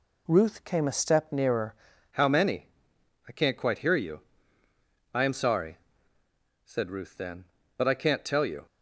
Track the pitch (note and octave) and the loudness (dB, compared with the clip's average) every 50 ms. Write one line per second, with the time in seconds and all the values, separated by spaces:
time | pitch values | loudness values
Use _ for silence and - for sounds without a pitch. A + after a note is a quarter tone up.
0 | _ _ _ _ _ - D#3+ F#3 A3 G#3+ - - _ - F#3 E3+ D3+ C#3 B2 - | _ _ _ _ _ 4 6 6 6 4 0 -8 _ -4 -2 -2 -2 -2 -2 -4
1 | - - D#3+ D#3 D#3 - C#3+ C#3 C3+ C3 A#2+ A2+ G#2+ G#2+ - _ - - _ _ | 0 2 2 2 2 0 -2 0 2 2 2 0 -2 -6 -10 _ -20 -20 _ _
2 | _ _ _ - C#3+ C#3 C#3 D#3 - F#3 G2+ - - _ _ _ _ _ _ _ | _ _ _ 0 2 4 4 2 2 0 -2 -6 -12 _ _ _ _ _ _ _
3 | _ _ _ _ _ - - - D#3 C#3 B2 - - B2 G#2 - - D#3 F3+ D3+ | _ _ _ _ _ -20 -4 -2 0 0 0 0 -2 -2 -2 0 0 0 0 0
4 | G2 D#2+ D2+ - _ _ _ _ _ _ _ _ _ _ _ _ _ _ _ _ | -2 -6 -10 -12 _ _ _ _ _ _ _ _ _ _ _ _ _ _ _ _
5 | _ _ - A#2+ C3+ C3+ C3 - - B2 A2+ F#2+ E2 D#2+ E2 _ _ _ _ _ | _ _ -2 0 0 0 0 0 0 2 2 0 -2 -6 -12 _ _ _ _ _
6 | _ _ _ _ _ _ _ _ _ _ _ _ _ _ - A#2+ G#2+ E2+ F#2+ G2 | _ _ _ _ _ _ _ _ _ _ _ _ _ _ -6 -6 -4 -4 -6 -8
7 | F2+ - - - G2 F2+ F2 F2+ F#2 _ _ _ _ _ _ - B2+ C3+ C3+ - | -8 -10 -10 -10 -10 -10 -10 -12 -16 _ _ _ _ _ _ -2 0 0 0 0
8 | - D#3 C#3 - - - C#3+ D3 D3 G#2 D2+ C#2+ - _ _ _ | 0 0 0 0 -4 -4 -2 -2 0 -2 -4 -8 -12 _ _ _